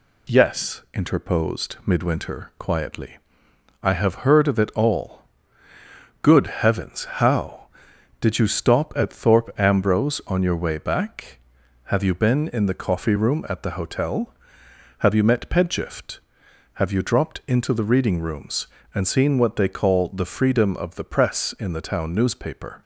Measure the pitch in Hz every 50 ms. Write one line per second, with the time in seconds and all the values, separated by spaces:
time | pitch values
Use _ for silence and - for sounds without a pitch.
0 | _ _ _ _ _ - 113 123 104 - - - - - - - _ _ - 107
1 | 90 - - 82 - - 87 82 80 - 82 - - - - - - - 92 82
2 | 78 85 82 80 - - 67 62 - - _ _ - - 85 80 76 - - -
3 | 71 - - - _ _ _ _ _ _ _ _ _ _ _ _ - 98 95 85
4 | 101 95 - - - 127 151 151 147 151 117 110 107 - - - 110 117 98 78
5 | 55 - - - _ _ _ _ _ _ _ _ _ - - - - - - -
6 | - _ _ _ - 147 165 147 90 - - - - 110 110 107 - - - -
7 | - - - - 120 123 143 117 73 - - - - _ _ - - - _ _
8 | _ _ _ _ - 113 - - 113 101 - - - - 120 139 156 - - 147
9 | 113 - - - - 117 113 113 113 - - - 101 98 98 98 95 101 90 95
10 | 127 147 - - - - 98 92 92 90 87 82 85 82 78 80 _ 78 82 127
11 | 202 220 _ - - - - _ _ _ _ _ _ _ _ _ _ - - 95
12 | 98 95 90 - 110 107 127 147 151 170 - 117 104 95 92 - - - 92 -
13 | - - 104 101 107 117 143 156 - - 92 - - 92 - - 85 - - -
14 | 85 82 95 185 240 - _ _ _ _ _ - - - - - - - _ _
15 | - 104 104 107 104 110 123 120 - - - 175 180 175 - - - - - -
16 | - - - - _ _ _ _ _ _ _ _ _ _ _ - 101 92 98 95
17 | 92 - 117 123 156 - - - _ - 127 123 - - 127 110 107 104 123 135
18 | 131 113 90 85 82 82 78 71 69 - - - - _ _ - _ _ - 104
19 | 95 - - 131 135 147 143 127 120 110 - - 101 95 - - - 98 95 92
20 | 90 85 95 95 92 - - - 135 131 131 123 107 98 95 - - 90 - -
21 | 82 _ - - 127 - - - - - - - 110 92 82 82 - - 107 87
22 | 80 80 85 101 120 123 - _ - 82 69 _ - 55 - - _